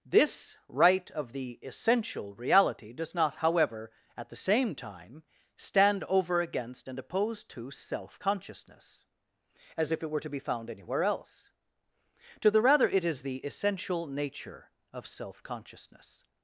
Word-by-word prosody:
This - - +5
right 185 +1 +4
of 145 -6 -6
the 130 -2 -8
essential 215 - +1
reality 120 - +3
does 160 +6 -4
not, 160 -5 +1
however, 155 -10 +1 0.3
at, 120 - -10
the - - -13
same 210 - +3
time 110 - -13 0.3
stand 200 0 +4
over 180 -2 +2
against 125 -6 -5
and 130 0 -9
opposed 205 - -3
to 120 +2 -10
self 140 - -3
consciousness, 200 -1 -4 0.7
as 160 0 +1
if 160 - -2
it 155 - -4
were 150 - -1
to 155 - -9
be 140 -1 -5
found 115 -3 -5
anywhere - - -4
else; - - -3 0.9
to 215 - +6
the 215 0 +5
rather 270 +2 +6
it 195 -2 +1
is 155 -6 +3
the 130 -1 -4
essential 180 +2 +1
nature 140 0 -7 0.2
of - - -10
self - - -2
consciousness. - - -7
160 Hz, 150 wpm, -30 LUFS, 130-195 Hz, 0.9 s, to